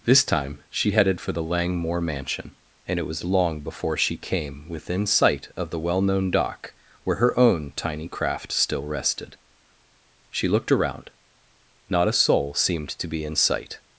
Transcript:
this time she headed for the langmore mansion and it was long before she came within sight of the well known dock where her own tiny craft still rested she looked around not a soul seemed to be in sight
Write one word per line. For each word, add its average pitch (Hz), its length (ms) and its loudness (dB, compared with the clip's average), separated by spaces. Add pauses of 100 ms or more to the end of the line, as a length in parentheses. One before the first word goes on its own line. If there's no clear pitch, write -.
this 131 180 6
time 71 360 0 (100)
she - 220 0
headed 95 300 4
for - 100 -4
the 82 120 -2
langmore 87 580 0
mansion 73 540 -4 (320)
and 87 100 0
it 80 80 -2
was 80 180 -6
long 87 360 2
before 78 360 -4
she - 200 0
came 73 520 -4
within 90 380 -2
sight 95 500 2
of 85 140 -4
the 85 80 -2
well 85 220 0
known 98 300 2
dock 85 440 -2 (300)
where 87 120 0
her 117 220 2
own 87 380 2
tiny 78 320 -4
craft - 440 -4
still 71 340 -2
rested - 500 -4 (920)
she - 180 -2
looked 104 220 2
around 87 400 2 (760)
not 90 200 4
a 110 40 2
soul 71 420 2
seemed 78 360 -2
to - 180 -8
be 80 160 -4
in 76 120 -4
sight - 440 -2 (180)